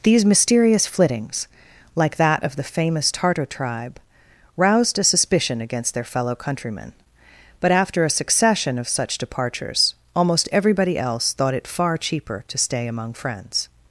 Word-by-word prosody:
These 225 -1 +5
mysterious 225 +2 +5
flittings, 125 - -1 0.5
like 160 -3 0
that 155 -1 +2
of 145 -2 -4
the 140 - -6
famous 160 +2 0
Tartar 175 -5 -1
tribe, 120 -2 -8 0.6
roused 215 +6 +3
a 200 - -1
suspicion 175 - +3
against 120 +1 -4
their 120 - -5
fellow 120 0 -4
countrymen, 120 -5 -9 0.7
but 180 - +2
after 185 -2 +2
a 160 - +1
succession 170 - +2
of 120 -2 -7
such - - -2
departures - - 0 0.2
almost 175 -2 +2
everybody 200 -3 +2
else 120 -1 -1
thought 135 -1 -2
it 130 - -6
far 175 -2 -2
cheaper 160 -1 -6
to 135 - -9
stay 125 -2 0
among 115 -1 -8
friends. 115 - -5
155 Hz, 150 wpm, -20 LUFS, 125-185 Hz, 0.7 s, These